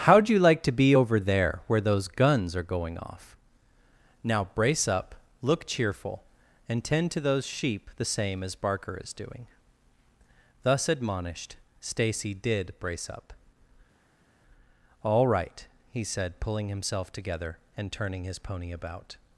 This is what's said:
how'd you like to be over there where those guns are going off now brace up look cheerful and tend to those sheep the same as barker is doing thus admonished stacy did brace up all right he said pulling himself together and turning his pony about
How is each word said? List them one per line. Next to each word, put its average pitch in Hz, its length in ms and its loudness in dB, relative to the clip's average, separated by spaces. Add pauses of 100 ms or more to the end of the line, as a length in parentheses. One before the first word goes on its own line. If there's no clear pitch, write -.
how'd 208 240 8
you 214 100 6
like 165 240 6
to 143 80 2
be 135 240 6
over 117 260 6
there 95 480 2
where 110 140 2
those 101 260 2
guns 120 480 2
are 90 80 -2
going 85 340 -4
off - 400 -16 (840)
now 107 320 0
brace 123 320 2
up 92 260 -2 (300)
look 151 220 0
cheerful 101 580 -4 (460)
and 117 160 -2
tend 165 260 0
to 165 100 -4
those 139 240 0
sheep - 520 -6
the 123 80 -4
same 95 360 -2
as 92 140 -8
barker 98 420 -4
is - 160 -14
doing - 340 -14 (1160)
thus 135 240 2
admonished 98 720 -4 (240)
stacy 110 520 -2
did 98 460 -4
brace 87 300 -6
up - 240 -16 (1700)
all 110 240 4
right 98 400 -2 (240)
he 117 140 -6
said 90 360 -6
pulling 107 280 -4
himself 98 440 -6
together 85 460 -6 (180)
and 101 160 -6
turning 95 320 -6
his 92 140 -8
pony 87 340 -8
about 85 440 -12 (220)